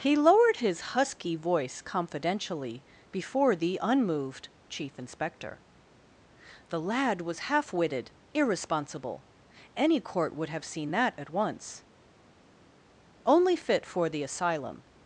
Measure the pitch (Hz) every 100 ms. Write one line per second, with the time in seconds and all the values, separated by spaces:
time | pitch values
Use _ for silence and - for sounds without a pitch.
0 | 269 294 302 415 466 440 226 165 - 240
1 | 269 - 175 165 165 175 127 - - 190
2 | 170 151 160 196 - 165 131 120 - -
3 | - 196 - 262 277 175 165 190 196 269
4 | 208 151 135 - - - - - 143 -
5 | 127 - 160 - - - - - _ -
6 | - - - - - - - 165 165 240
7 | 269 185 170 165 - 294 294 180 165 135
8 | 107 - - 302 269 180 - 160 143 151
9 | 127 85 - - - - - - 302 302
10 | - 185 156 147 156 160 - 165 147 185
11 | 240 - 143 170 202 - - - - -
12 | - - - - - - - - - -
13 | - - 220 320 359 349 - 190 - 180
14 | 160 151 139 - 175 160 120 69 - -